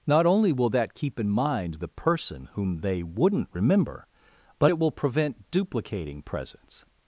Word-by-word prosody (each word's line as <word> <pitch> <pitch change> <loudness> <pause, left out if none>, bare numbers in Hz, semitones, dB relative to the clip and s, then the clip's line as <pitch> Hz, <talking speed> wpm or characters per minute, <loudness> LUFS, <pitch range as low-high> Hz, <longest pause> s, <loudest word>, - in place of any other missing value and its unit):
Not 155 +3 +6
only 195 +2 +5
will 125 -4 +2
that 120 -3 0
keep 140 -4 -5
in 105 -2 0
mind 105 - 0
the 80 - -8
person 160 - -2
whom 95 -5 -3
they 90 0 -2
wouldn't 190 - +1
remember, 195 +1 +2 0.5
but - - +7
it 170 - +1
will 160 -1 +3
prevent 145 -7 -2
duplicating 105 - -3
presents. - - -10
125 Hz, 160 wpm, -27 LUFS, -, 0.5 s, but